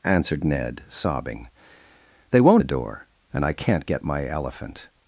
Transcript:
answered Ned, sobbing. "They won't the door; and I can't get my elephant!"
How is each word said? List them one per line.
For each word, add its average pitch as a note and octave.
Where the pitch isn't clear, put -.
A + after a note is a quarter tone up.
answered E2+
Ned, C2
sobbing. B1
"They B2
won't F#3+
the G3
door; A#1
and C#2+
I D#2
can't F2
get -
my C#2+
elephant!" C#2+